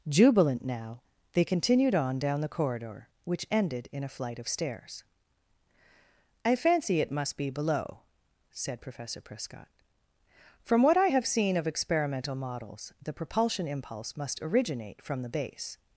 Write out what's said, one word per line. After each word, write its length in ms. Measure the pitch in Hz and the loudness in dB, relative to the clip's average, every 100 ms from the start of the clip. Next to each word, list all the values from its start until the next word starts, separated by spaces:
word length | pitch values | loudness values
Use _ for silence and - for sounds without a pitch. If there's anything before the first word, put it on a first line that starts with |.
| - | 2
Jubilant 560 | 143 247 214 151 123 | 8 8 8 4 2
now, 360 | 127 120 113 113 _ _ _ | -4 -6 -8 -12 _ _ _
they 100 | 175 | 0
continued 480 | 175 180 - 247 269 | 2 0 4 4 4
on 240 | 185 131 131 | 2 0 0
down 240 | 143 143 | -2 -2
the 60 | 151 | -2
corridor, 600 | - 143 120 113 101 117 _ | -2 -2 -2 -8 -12 -18 _
which 200 | - 175 - | -6 -6 0
ended 380 | 220 185 123 120 | 0 0 -4 -6
in 100 | 143 | -8
a 80 | 139 | -8
flight 300 | - 123 117 | -6 -8 -6
of 80 | 117 | -8
stairs. 560 | - 156 107 - - _ _ _ _ _ _ _ _ _ _ _ _ _ _ | -4 -4 -6 -12 -18 _ _ _ _ _ _ _ _ _ _ _ _ _ _
"I 100 | 233 | 0
fancy 460 | 247 330 349 - 170 | 4 4 2 2 0
it 100 | 135 | 0
must 240 | 143 143 | -2 -4
be 140 | - 139 | -4 -4
below," 500 | 135 151 143 - - _ _ _ _ _ | -2 0 0 -2 -12 _ _ _ _ _
said 300 | - - 123 | -10 -8 -8
Professor 400 | - 120 117 - | -12 -12 -12 -12
Prescott. 480 | - 107 - 104 - _ _ _ _ _ _ _ - _ | -14 -14 -14 -14 -20 _ _ _ _ _ _ _ -20 _
"From 200 | - 233 | 0 4
what 120 | 262 | 6
I 120 | 349 381 | 6 4
have 200 | 269 - | 4 2
seen 300 | 226 202 180 | 0 2 2
of 100 | 160 | 0
experimental 680 | - - 160 143 135 135 135 | -4 0 0 0 -2 -4 -6
models, 580 | 131 123 107 92 - _ | -6 -8 -10 -14 -16 _
the 100 | - | -12
propulsion 540 | - 160 220 226 - 165 | -8 -2 0 2 0 -4
impulse 500 | 143 - 107 113 - | -4 -6 -10 -10 -8
must 240 | 143 - | -8 -6
originate 600 | 156 220 233 127 107 - | 0 2 2 -4 -8 -14
from 200 | - 131 | -6 -6
the 80 | 123 | -4
base." 480 | 151 127 - - - _ | -4 -6 -8 -14 -14 _